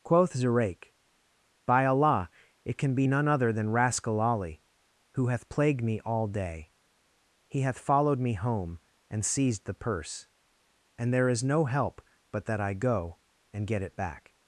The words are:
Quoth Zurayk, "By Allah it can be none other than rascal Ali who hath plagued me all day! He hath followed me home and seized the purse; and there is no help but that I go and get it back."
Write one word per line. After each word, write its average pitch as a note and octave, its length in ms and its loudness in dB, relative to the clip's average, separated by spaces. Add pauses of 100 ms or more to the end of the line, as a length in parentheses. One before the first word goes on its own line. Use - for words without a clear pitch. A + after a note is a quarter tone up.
Quoth F3 300 4
Zurayk, A#2+ 600 0 (720)
"By B2+ 180 4
Allah C3 460 2 (340)
it A#2+ 120 -6
can C3+ 180 0
be C3+ 120 2
none C#3 220 2
other B2+ 240 2
than G#2+ 220 0
rascal A#2 480 0
Ali G2+ 400 -2 (540)
who B2+ 120 0
hath B2 220 -4
plagued D3 340 0
me A2 180 -2
all A2+ 280 -4
day! F2 420 -6 (760)
He C#3 120 -4
hath C3 160 -2
followed C#3+ 420 2
me B2 160 0
home F#2+ 440 -4 (320)
and G#2 140 -4
seized B2+ 400 -2
the G2 80 -8
purse; - 540 -8 (680)
and A#2+ 160 -2
there B2+ 160 4
is A#2+ 140 0
no D3 220 2
help B2+ 360 -2 (300)
but G#2+ 140 -4
that G#2+ 160 -2
I G2 140 -2
go G2 420 -2 (360)
and G#2 140 -4
get G2+ 160 -2
it - 140 -10
back." F2 380 -8 (140)